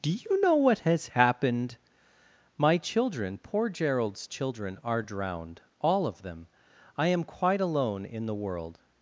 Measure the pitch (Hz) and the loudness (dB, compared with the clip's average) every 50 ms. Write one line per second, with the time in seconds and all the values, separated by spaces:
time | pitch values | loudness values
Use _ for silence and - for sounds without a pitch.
0 | - 147 175 254 - - 392 392 392 359 320 302 277 262 220 - - 160 170 160 | 0 -2 -2 -2 -2 0 2 4 4 4 4 6 6 4 4 4 4 2 2 2
1 | - - - 123 123 123 123 - - 127 120 120 123 123 123 _ _ _ _ _ | 0 -4 4 4 4 4 4 2 0 0 2 0 -2 -4 -8 _ _ _ _ _
2 | _ _ _ _ _ _ _ _ _ _ _ - 147 151 170 180 - - - 220 | _ _ _ _ _ _ _ _ _ _ _ 2 4 4 4 2 0 -2 0 0
3 | 247 254 180 123 104 92 98 - - - - 208 226 226 175 - 165 147 135 123 | 0 0 -2 -2 -4 -4 -4 -8 -10 -4 -2 -2 -2 -2 -2 -2 0 0 2 2
4 | 117 104 101 - - - - - 139 131 120 110 104 95 95 - - 117 117 113 | 0 0 -4 -8 -14 -14 -8 -6 -4 -6 -4 -4 -6 -6 -6 -6 -4 -2 -2 -2
5 | 110 104 104 98 98 95 90 85 82 82 85 - _ _ _ _ - 156 185 202 | -2 -4 -6 -6 -4 -4 -4 -6 -8 -10 -14 -18 _ _ _ _ 0 2 2 2
6 | 180 120 92 - - 92 82 82 82 _ _ _ _ _ _ - - - _ - | 0 -2 -6 -8 -12 -12 -12 -12 -16 _ _ _ _ _ _ -20 -20 -14 _ -2
7 | 151 175 180 175 160 - - - 180 180 196 196 190 175 156 143 131 113 101 98 | 0 2 2 0 -2 -6 -6 -2 0 0 2 2 0 0 0 0 0 0 -2 -4
8 | 98 - 117 110 113 110 107 104 104 98 90 85 82 82 82 _ _ _ _ _ | -6 -8 -8 -6 -4 -4 -4 -4 -4 -4 -4 -6 -6 -8 -12 _ _ _ _ _